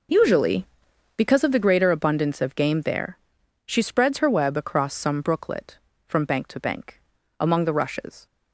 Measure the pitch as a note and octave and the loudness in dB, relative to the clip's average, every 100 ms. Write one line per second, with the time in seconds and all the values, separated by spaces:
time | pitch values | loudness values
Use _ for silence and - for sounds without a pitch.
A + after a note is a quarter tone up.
0 | _ F#4 G4+ E3+ F#2 F#3 - _ _ _ | _ 2 4 4 2 -2 -6 _ _ _
1 | _ - A3 C4+ D4+ C4 G3 F#3 F#3 D#3 | _ -4 2 4 4 2 2 4 2 2
2 | D3+ D3+ D3 C#3 C3+ - D3 D#3 - - | 0 0 -2 -2 -4 0 0 0 -2 -6
3 | - - _ _ _ _ - - G#3+ - | -8 -12 _ _ _ _ -4 -4 0 0
4 | C4 C#4 D4+ G3 C#3 D3 - D3+ C#3 - | 0 2 0 2 0 -2 -2 -2 -2 -4
5 | D3+ D3 C#3+ D#3+ - - - - _ _ | -4 -2 -2 -4 -4 -10 -12 -20 _ _
6 | _ D#3+ D3 C3+ - B2+ B2 - - _ | _ -2 0 -4 -4 -8 -6 -6 -12 _
7 | _ _ _ _ E3 E3+ E3 D3+ C#3 - | _ _ _ _ 0 0 0 -2 -4 -8
8 | - - _ _ _ | -12 -20 _ _ _